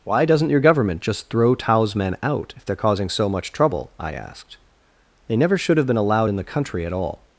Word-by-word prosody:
"Why 155 - +2
doesn't 160 -1 +3
your 145 - +4
government 135 - +3
just 110 -2 -5
throw 115 +2 +3
Tao's 110 -3 +1
men 95 -2 -2
out - - -3
if - - -23
they're - - -4
causing 100 -3 0
so 110 -2 0
much 95 -2 -5
trouble?" - - 0
I - - -8
asked. - - -15 0.7
"They 110 - -2
never 175 - +3
should 170 -2 +1
have 150 - +3
been 125 -2 +1
allowed 110 +1 +2
in 105 - -1
the 95 - -4
country 135 - -5
at 85 - -6
all." 90 0 -6
110 Hz, 225 wpm, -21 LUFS, 100-145 Hz, 0.7 s, your